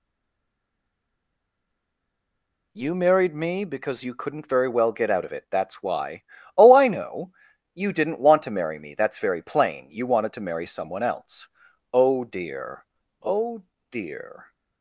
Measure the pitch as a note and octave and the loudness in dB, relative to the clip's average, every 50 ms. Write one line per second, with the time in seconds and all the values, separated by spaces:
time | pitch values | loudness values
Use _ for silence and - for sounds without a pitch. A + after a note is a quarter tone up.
0 | _ _ _ _ _ _ _ _ _ _ _ _ _ _ _ _ _ _ _ _ | _ _ _ _ _ _ _ _ _ _ _ _ _ _ _ _ _ _ _ _
1 | _ _ _ _ _ _ _ _ _ _ _ _ _ _ _ _ _ _ _ _ | _ _ _ _ _ _ _ _ _ _ _ _ _ _ _ _ _ _ _ _
2 | _ _ _ _ _ _ _ _ _ _ _ _ _ _ _ G2+ B2 D3 F3 F#3 | _ _ _ _ _ _ _ _ _ _ _ _ _ _ _ -8 -6 -4 -2 0
3 | F3+ F3+ F#3 F#3+ F#3 F3+ D3+ D3+ D#3+ E3+ F3+ F#3+ G#3 E3+ C#3 C3 - D3 C3 A2+ | 2 4 4 4 2 0 -2 -4 -4 -4 -4 -4 -6 -8 -8 -8 -6 -8 -8 -6
4 | B2+ B2+ A#2+ - - C#3+ C#3+ D3+ C3 - C3+ B2+ B2+ C3 A#2 A#2+ A2+ A#2 G#2+ - | -8 -10 -10 -8 -10 -8 -8 -10 -6 0 0 2 2 2 2 2 2 2 2 -2
5 | A#2 G#2 G2+ F2+ D#2+ D2+ D2+ C#2 _ _ - F#2+ F#2+ - - - - F#2+ F2 D2 | 0 0 0 0 -2 -4 -10 -12 _ _ -2 -2 -2 -2 -8 -8 -6 -4 -4 -4
6 | C#2+ C#2+ D#2+ F#2+ _ _ - - - - _ - G#3 B3 B3+ C#4 C#4 B3 F3 G#2+ | -6 -8 -10 -16 _ _ -20 -20 -20 -4 _ 8 10 10 10 10 6 4 0 -4
7 | - - - A#2+ F3+ - _ _ _ _ _ _ _ _ _ E3+ G3 G3+ - E3 | -8 -8 -10 -12 -12 -12 _ _ _ _ _ _ _ _ _ -6 -6 -4 0 0
8 | D#3 D#3+ D#3+ - B2+ D3 D#3 D3+ - C3+ G#2+ F#2+ E2+ D#2 D#2 D2+ D2+ D2 C#2+ - | -2 -2 -2 2 6 6 6 6 4 -4 -4 -4 -4 -4 -6 -10 -14 -16 -2 -2
9 | G#2+ - - - - G2+ F2+ E2 - - - D3+ C3 F#2 D2+ C2+ C2 C2+ D#2 G#2+ | -2 -2 0 -2 -2 -2 -2 -4 -6 -2 0 0 0 0 -2 -10 -16 -16 -10 -8
10 | B2 B2 B2 A2 G#2+ G#2+ - A#2 G#2 F2+ E2 E2 F2 - - - E2 D#2 F2 G2 | -2 0 0 0 0 -2 -8 -8 -8 -6 -6 -6 -6 -6 -6 -8 -8 -8 -6 -4
11 | A#2+ A#2+ E2 - _ - - - - _ _ _ - _ _ _ _ _ - B2+ | -4 -4 -4 -6 _ -12 -12 -12 -12 _ _ _ -20 _ _ _ _ _ 2 4
12 | C3 C3 C3+ B2+ B2 A#2 - F#2+ F2 D2+ C#2 C2+ B1 A#1+ C2+ - _ _ _ _ | 4 4 2 -2 -4 -6 -8 -8 -8 -8 -8 -10 -10 -12 -14 -16 _ _ _ _
13 | _ _ _ _ - - F#3+ G#3 A3+ A#3+ A#3 A3 F3+ _ _ _ _ _ - A#2+ | _ _ _ _ -6 -4 -4 -2 -4 -6 -8 -12 _ _ _ _ _ _ -10 -10
14 | F#2+ D#2 C#2 - - - - - - _ _ _ _ _ _ _ | -8 -8 -12 -14 -14 -16 -18 -20 -20 _ _ _ _ _ _ _